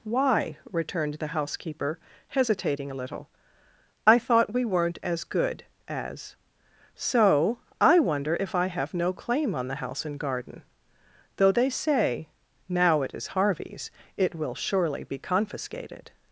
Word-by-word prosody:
"Why," 230 - +1
returned 165 -3 -2
the 155 0 -5
housekeeper, 155 0 -4 0.3
hesitating 190 - 0
a 135 - -7
little, 130 -1 -8 0.8
"I 225 +3 +10
thought 230 -2 +3
we 250 0 +2
weren't 175 -5 0
as 170 -1 -2
good - - -2 0.2
as - - -7 0.6
so. 210 - +3 0.2
I 345 +3 +8
wonder 155 - +1
if 195 - -4
I 180 0 +2
have 160 -4 -4
no 175 +1 +1
claim 240 - -1
on 125 -1 -3
the 130 - -4
house 130 -1 -5
and 145 -2 -6
garden; 130 -4 -5 0.7
though 195 0 +6
they 240 +6 +3
say, 255 - 0 0.4
now 180 -4 +4
it 130 - -4
is - - -6
Harvey's, 195 -2 -1 0.3
it 185 -2 +1
will 155 -1 -4
surely 175 -7 -1
be 135 - -7
confiscated." 210 - -4
180 Hz, 145 wpm, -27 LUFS, 150-220 Hz, 0.8 s, I